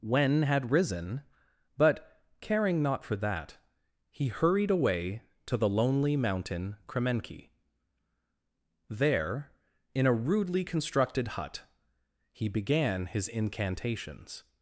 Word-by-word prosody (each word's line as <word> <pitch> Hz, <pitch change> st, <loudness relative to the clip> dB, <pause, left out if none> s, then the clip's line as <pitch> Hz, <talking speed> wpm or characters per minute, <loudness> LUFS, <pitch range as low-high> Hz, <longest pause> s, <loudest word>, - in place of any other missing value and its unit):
When 135 Hz, +6 st, +3 dB
had 140 Hz, -4 st, +1 dB
risen, 130 Hz, -, +1 dB, 0.6 s
but -, -, +3 dB, 0.2 s
caring 205 Hz, -6 st, +1 dB
not 140 Hz, -2 st, 0 dB
for 110 Hz, -, -3 dB
that 100 Hz, -7 st, -4 dB, 0.6 s
he 140 Hz, -, -2 dB
hurried 180 Hz, -, +2 dB
away 95 Hz, -, +1 dB, 0.2 s
to -, -, -1 dB
the 110 Hz, -3 st, +2 dB
lonely 135 Hz, +7 st, +2 dB
mountain 95 Hz, -4 st, -3 dB
Kremenki. 125 Hz, -3 st, -3 dB, 1.4 s
There, 140 Hz, +3 st, 0 dB, 0.4 s
in 130 Hz, -, +2 dB
a 130 Hz, -, +6 dB
rudely 180 Hz, -, +1 dB
constructed 140 Hz, -7 st, 0 dB
hut, -, -, -8 dB, 0.7 s
he 110 Hz, -, -4 dB
began 105 Hz, -, 0 dB
his 100 Hz, +1 st, -2 dB
incantations. 110 Hz, -1 st, -5 dB
125 Hz, 105 wpm, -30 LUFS, 105-145 Hz, 1.4 s, a